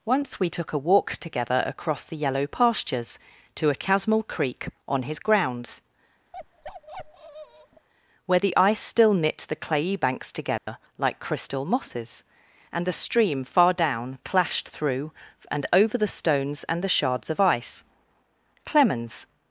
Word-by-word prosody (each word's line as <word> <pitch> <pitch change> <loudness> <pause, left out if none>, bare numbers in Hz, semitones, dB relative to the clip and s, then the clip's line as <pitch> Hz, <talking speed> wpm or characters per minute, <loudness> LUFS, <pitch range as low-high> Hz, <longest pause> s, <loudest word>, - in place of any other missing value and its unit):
Once 260 +3 0
we 185 -3 +1
took 170 -1 -4
a 150 - 0
walk 180 +8 +2
together 125 -6 -1
across 155 -4 -4
the 160 - -9
yellow 140 -2 -1
pastures 155 - 0 0.4
to 155 - 0
a 145 - +2
chasmal 200 +3 +2
creek 130 - -4 0.2
on 135 -2 0
his 150 +4 -5
grounds, 130 - 0 2.4
where 180 -1 +4
the 195 -2 0
ice 200 +4 +5
still 220 -3 +6
knit 155 -4 0
the 155 - -3
clayey 160 +5 -1
banks 130 -8 -2
together - - -4 0.2
like - - -1
crystal 135 0 -3
mosses; 120 - -4 0.5
and 170 +1 -2
the 180 - 0
stream 185 - +2
far 175 +7 +4
down 135 -7 -2
clashed 185 -4 +1
through 145 +1 -4 0.4
and 145 -1 -2
over 210 +6 +5
the 210 -2 +1
stones 145 -4 0
and 170 +1 -2
the 195 -1 0
shards 130 +1 0
of 160 - -3
ice. 175 -12 +1 0.8
Clemens 125 - +2
160 Hz, 140 wpm, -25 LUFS, 135-195 Hz, 2.4 s, still